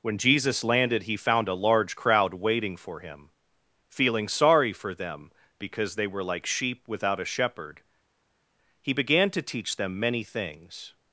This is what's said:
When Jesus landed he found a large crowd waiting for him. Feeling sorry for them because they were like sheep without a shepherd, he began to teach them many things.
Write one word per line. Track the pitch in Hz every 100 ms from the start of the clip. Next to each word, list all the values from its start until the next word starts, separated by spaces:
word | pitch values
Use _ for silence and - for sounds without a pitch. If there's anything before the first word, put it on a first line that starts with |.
When | 117 104
Jesus | 127 147 131 120
landed | 113 120 127 113
he | 101
found | 104 - 117 98
a |
large | 92 104 110 98
crowd | - 120 110 95
waiting | 90 107 117 107
for | 87 - 78
him. | 85 73 73 _ _ _ _ _ _
Feeling | - 127 113 107
sorry | - 151 160 123
for | 95 104
them | 90 90 76 73 _ _ _
because | 101 - 104 95
they | 104
were | 98
like | 90 87 -
sheep | - 127 120 -
without | 107 101 95
a |
shepherd, | 90 - 123 - 76 73 _ _ _ _ _ _ _ _ _ _
he | -
began | 131 123 156 196
to | 175
teach | - 123 - -
them | 98 95
many | 117 120
things. | 107 117 90 76 85 - - _ _